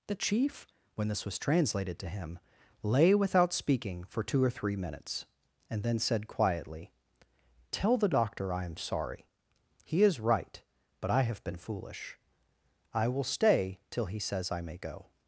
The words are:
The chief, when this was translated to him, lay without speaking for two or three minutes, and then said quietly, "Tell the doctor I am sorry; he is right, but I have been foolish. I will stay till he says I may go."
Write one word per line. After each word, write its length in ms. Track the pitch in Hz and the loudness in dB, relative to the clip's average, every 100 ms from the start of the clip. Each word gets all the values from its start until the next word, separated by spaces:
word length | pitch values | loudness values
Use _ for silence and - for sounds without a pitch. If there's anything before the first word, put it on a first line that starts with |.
| - | -6
The 80 | |
chief, 520 | 202 - 214 277 - - _ _ | -4 0 2 2 -2 -20 _ _
when 120 | - 107 | -4 -2
this 180 | 104 | -2
was 120 | 101 - | -4 -4
translated 640 | - 170 147 98 92 85 | 2 2 2 0 -2 -4
to 100 | 87 | -6
him, 300 | 95 80 85 _ _ _ _ | -6 -6 -10 _ _ _ _
lay 300 | 104 123 170 | 0 4 6
without 400 | 202 196 185 180 | 6 4 4 4
speaking 500 | - - 131 101 87 | 2 0 0 0 -6
for 180 | 87 - | -6 -6
two 200 | 101 139 | 0 2
or 80 | 127 | 2
three 260 | - 104 101 | 0 -2 -2
minutes, 480 | 87 73 - - - _ _ _ _ | -4 -6 -8 -10 -10 _ _ _ _
and 140 | 110 | -2
then 160 | 117 113 | 0 0
said 280 | - 110 110 | 0 -2 -2
quietly, 640 | - 101 85 - 80 87 _ _ _ _ _ _ _ _ | 2 2 2 -6 -12 -12 _ _ _ _ _ _ _ _
"Tell 260 | - 208 240 | -2 0 2
the 120 | 208 | 4
doctor 440 | 139 110 - 95 | 2 2 -2 -2
I 120 | 90 | -2
am 120 | 87 82 | -4 -6
sorry; 500 | - 82 76 67 _ _ _ _ _ _ | -4 -2 -4 -8 _ _ _ _ _ _
he 180 | - 165 | -4 4
is 160 | 208 135 | 4 4
right, 420 | 110 104 - - _ _ _ _ | 2 2 0 -16 _ _ _ _
but 100 | 92 | 0
I 120 | 120 | 2
have 200 | 117 107 | 2 -2
been 140 | - 87 | -6 -8
foolish. 600 | - 98 - - - - _ _ _ _ _ _ _ | -8 -8 -8 -12 -14 -18 _ _ _ _ _ _ _
I 140 | 113 117 | 0 0
will 160 | 131 | 0
stay 580 | 131 - 220 135 95 98 _ | -2 2 6 6 2 -4 _
till 160 | - 92 | -4 -2
he 120 | 104 | -4
says 320 | - 98 90 | -4 -4 -2
I 100 | 87 | -4
may 160 | 85 85 | -4 -8
go." 320 | 80 - - _ | -10 -10 -16 _